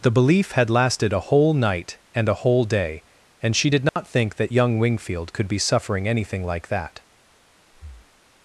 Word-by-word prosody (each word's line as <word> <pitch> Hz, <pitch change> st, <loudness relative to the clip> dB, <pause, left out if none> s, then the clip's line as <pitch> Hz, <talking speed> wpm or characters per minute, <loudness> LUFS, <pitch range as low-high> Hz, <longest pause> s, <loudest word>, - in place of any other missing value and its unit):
The 130 Hz, -, +3 dB
belief 150 Hz, -, +3 dB
had 125 Hz, -3 st, +2 dB
lasted 120 Hz, -3 st, +2 dB
a 95 Hz, -, +1 dB
whole 145 Hz, -, +3 dB
night 100 Hz, -, -2 dB, 0.2 s
and 115 Hz, -2 st, 0 dB
a 105 Hz, -, 0 dB
whole 125 Hz, 0 st, +3 dB
day, 95 Hz, -8 st, -3 dB, 0.4 s
and 115 Hz, 0 st, 0 dB
she 130 Hz, +8 st, +4 dB
did 145 Hz, -2 st, +2 dB
not 155 Hz, -, -2 dB
think 115 Hz, -6 st, -1 dB
that 110 Hz, +2 st, -3 dB
young 120 Hz, -2 st, +2 dB
Wingfield 100 Hz, -7 st, -3 dB
could 110 Hz, -4 st, -4 dB
be 105 Hz, -, -2 dB
suffering 105 Hz, -3 st, 0 dB
anything 105 Hz, -5 st, -3 dB
like 85 Hz, -1 st, -6 dB
that. -, -, -6 dB
115 Hz, 180 wpm, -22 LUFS, 100-125 Hz, 0.4 s, she